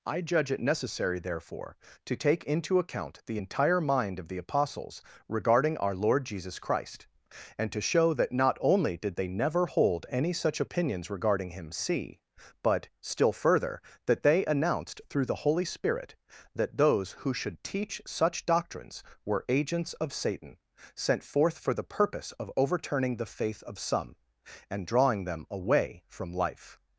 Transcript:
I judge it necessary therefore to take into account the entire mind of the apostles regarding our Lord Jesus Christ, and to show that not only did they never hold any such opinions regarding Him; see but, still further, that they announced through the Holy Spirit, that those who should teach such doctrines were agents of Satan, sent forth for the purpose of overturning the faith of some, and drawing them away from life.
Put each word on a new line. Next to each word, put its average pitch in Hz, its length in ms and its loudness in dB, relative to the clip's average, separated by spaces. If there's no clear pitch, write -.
I 151 160 -2
judge 156 300 2
it - 80 0
necessary 107 600 0
therefore 85 580 -6
to 131 100 -2
take 151 300 2
into 165 340 2
account 92 480 -6
the 110 100 -4
entire 147 460 0
mind 123 360 0
of 85 120 -10
the 92 80 -4
apostles - 640 -4
regarding 117 500 4
our 98 160 0
Lord 113 300 2
Jesus 92 340 -8
Christ, - 480 -4
and 107 160 -2
to 104 80 -2
show 165 320 4
that 117 180 0
not 131 300 2
only 135 340 2
did 92 200 -4
they 95 120 -2
never 147 380 0
hold 101 420 2
any 143 240 -2
such 156 300 -2
opinions 123 480 -2
regarding 95 400 0
Him; 85 240 -10
see 101 480 -4
but, 98 260 2
still 117 320 2
further, 113 480 2
that - 180 2
they 160 220 6
announced 143 640 0
through 135 160 0
the 107 100 -2
Holy 160 300 0
Spirit, - 500 -4
that 110 220 -2
those 123 340 4
who - 220 -4
should - 280 -6
teach - 460 -6
such - 380 0
doctrines 165 580 -2
were 101 240 0
agents 151 440 0
of 147 200 -4
Satan, 90 440 -4
sent - 260 0
forth 156 360 2
for - 160 -2
the 101 100 -2
purpose - 560 -2
of 101 160 -6
overturning 135 600 0
the 113 80 -4
faith 110 380 -4
of 107 140 -12
some, 80 380 -4
and 98 180 -4
drawing 117 380 2
them 82 240 -6
away 98 580 0
from 87 240 -8
life. - 480 -4